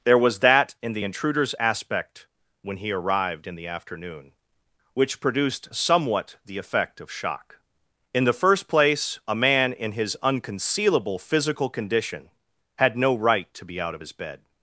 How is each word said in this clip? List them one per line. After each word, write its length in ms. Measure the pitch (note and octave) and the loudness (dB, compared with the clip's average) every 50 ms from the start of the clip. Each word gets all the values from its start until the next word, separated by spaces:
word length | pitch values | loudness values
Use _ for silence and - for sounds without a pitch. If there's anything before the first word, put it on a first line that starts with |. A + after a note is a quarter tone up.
| _ | _
There 140 | A#2+ B2 | 6 6
was 220 | A#2+ A#2+ B2 A2 G2 | 6 6 4 2 4
that 340 | B2+ B2+ C3 C#3 C#3 - - _ | 6 6 6 6 4 0 -6 _
in 120 | - A#2 A2 | -8 -6 -4
the 120 | G#2+ | -4
intruder's 540 | G2+ G2 F#2+ - - D3+ C#3+ D3 C#3+ B2 - - | -4 -4 -4 -4 -4 -2 0 0 -2 -2 -2 -2
aspect, 680 | A2+ A2+ A2 - - _ A2 F#2 - _ _ - - _ _ _ _ _ _ _ | 0 0 0 -2 -4 _ -4 -4 -4 _ _ -20 -20 _ _ _ _ _ _ _
when 160 | - G2 G2 | -10 -10 -10
he 140 | F2+ G2+ G#2+ | -8 -6 -6
arrived 560 | G2+ F#2 E2+ F#2+ F#2+ G2 F#2+ F2+ E2+ D#2 D#2 | -6 -4 -2 0 0 0 0 -2 -4 -8 -10
in 80 | F#2+ F2 | -14 -14
the 120 | E2 E2 | -12 -10
afternoon, 680 | E2+ E2+ E2+ _ - F2+ E2 F2 F2 E2 D2+ C#2 C#2 _ _ _ _ _ _ _ _ _ _ _ _ | -10 -10 -10 _ -12 -14 -12 -12 -12 -12 -14 -18 -20 _ _ _ _ _ _ _ _ _ _ _ _
which 280 | _ B2+ C3+ C3+ - _ | _ 0 0 0 0 _
produced 480 | - C#3 A2+ C3+ C#3+ C3+ - - - - | -4 -2 0 0 0 -2 -2 -6 -14 -12
somewhat 640 | - - - - E3 F3 D#3 B2+ G#2 F#2+ - - - _ _ | -8 -6 0 2 2 2 2 0 -2 -2 -2 -6 -18 _ _
the 140 | - F#2+ G2 | -10 -10 -10
effect 420 | F#2 - - A2 F2+ - _ - | -8 -2 0 0 0 -2 _ -18
of 100 | D#2 - | -14 -14
shock. 500 | - - - F2 C#2+ - _ _ - _ _ _ _ _ _ _ _ _ _ _ | -12 -6 -6 -6 -6 -6 _ _ -20 _ _ _ _ _ _ _ _ _ _ _
In 120 | - B2+ C3 | -2 2 2
the 80 | B2 | 2
first 340 | A#2+ - - F#3+ G3 F#3 - | 2 4 4 4 4 4 0
place, 520 | - - D#3 D3 D3 D3+ C#3+ - - - - _ | 0 4 4 4 4 2 0 -4 -8 -8 -10 _
a 80 | - G#2+ | -6 -2
man 380 | A2+ B2 C3+ C#3 C3+ C3 B2+ | 0 2 2 4 2 2 0
in 200 | B2 - A2+ A2 | -2 -4 -6 -6
his 240 | G#2 A#2 A2 G2+ - - | -4 -4 -4 -4 -4 -2
unconcealable 920 | - C3 C3+ B2+ - - G2+ F#2+ - - - G3+ G#3 G#3 F3 C3 G2 G#2 F#2+ F2+ | -2 -2 -2 -2 -4 -8 -10 -8 -6 -6 -4 0 2 2 2 2 0 -2 -6 -6
physical 520 | - - D#3 D#3 C#3+ D#3 C#3+ - C#3+ B2 | -4 -2 0 0 0 0 -2 -2 -4 -4
condition 580 | - B2 A2 F#2+ A2+ A2+ - - F2 D2 C#2 _ _ _ _ _ _ _ _ _ _ | -2 -6 -4 0 0 -2 -2 -2 -10 -12 -14 _ _ _ _ _ _ _ _ _ _
had 180 | - C3 B2+ A2+ | 2 2 2 2
no 200 | A#2+ C3 C3+ B2+ | 2 2 2 2
right 320 | A2 G#2+ A#2 A2+ G2+ F2 _ _ | 2 2 2 2 2 -2 _ _
to 100 | - - | -18 -14
be 160 | F2+ F2 F2+ | -12 -8 -6
out 140 | E2+ E2+ E2 | -6 -6 -8
of 80 | D#2 | -10
his 120 | D#2+ D#2 | -14 -16
bed. 320 | - - F2 D#2 C#2+ C2+ _ _ _ _ | -12 -12 -12 -12 -12 -14 _ _ _ _